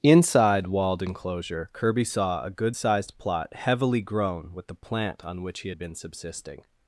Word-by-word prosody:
Inside 145 - +8
walled 95 -1 0
enclosure, 90 -2 -6
Kirby 115 +1 +1
saw 95 -6 -1
a 95 - -6
good 110 +5 -2
sized 105 -4 0
plot - - -3
heavily 125 -1 +1
grown 95 -4 -3
with 90 0 -14
the 90 - -12
plant 105 -1 -5
on 90 +1 -9
which 90 -1 -8
he 95 - -7
had 90 -4 -9
been 85 -1 -10
subsisting. 80 +1 -12
95 Hz, 175 wpm, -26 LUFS, 90-110 Hz, -, Inside